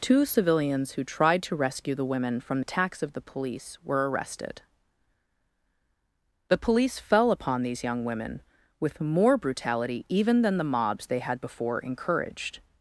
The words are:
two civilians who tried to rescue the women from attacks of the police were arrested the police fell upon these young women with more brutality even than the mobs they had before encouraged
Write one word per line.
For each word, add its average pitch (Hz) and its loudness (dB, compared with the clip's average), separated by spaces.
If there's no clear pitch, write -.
two 277 4
civilians 147 2
who 139 -4
tried 160 2
to - -6
rescue 139 -2
the 135 -2
women 127 -2
from 135 -2
attacks 185 -2
of 147 -6
the - -8
police - -10
were 139 0
arrested - -6
the 185 4
police 240 2
fell 226 4
upon 127 -2
these 123 -4
young 120 -2
women 117 -6
with 151 -2
more 175 4
brutality 123 -2
even 220 2
than 196 2
the 165 0
mobs 117 0
they 123 -2
had 123 -4
before 117 -4
encouraged - -6